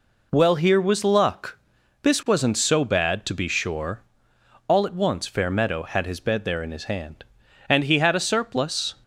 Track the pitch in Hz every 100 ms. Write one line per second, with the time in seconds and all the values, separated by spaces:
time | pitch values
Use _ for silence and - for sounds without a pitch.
0 | _ _ _ 139 170 165 180 190 185 208
1 | 202 202 160 - - - _ _ _ _
2 | 285 294 - 180 127 107 - 160 127 95
3 | 82 98 - 92 87 - 92 78 78 104
4 | _ _ _ _ _ _ - 185 202 175
5 | 190 90 - - 90 98 113 82 80 98
6 | 90 87 - 110 98 85 80 78 - 98
7 | 78 78 - _ _ _ - 143 139 151
8 | 165 175 180 220 226 131 151 - - -